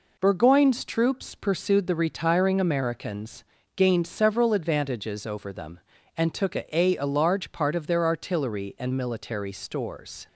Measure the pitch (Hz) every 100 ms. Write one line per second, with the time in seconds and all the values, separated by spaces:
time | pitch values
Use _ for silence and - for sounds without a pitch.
0 | _ _ 196 185 247 277 285 247 - -
1 | 240 262 - - - 185 - 202 180 160
2 | 165 - 165 175 190 190 180 139 127 117
3 | 120 104 110 - _ _ _ - 190 175
4 | 170 - 220 220 233 208 160 151 139 120
5 | 110 104 113 107 101 90 78 87 _ _
6 | _ - 165 - 190 127 - 160 180 185
7 | 143 143 165 190 - - 147 165 151 170
8 | 165 165 - 175 131 104 101 - 127 131
9 | 123 113 - 107 101 98 - 147 113 82
10 | - - -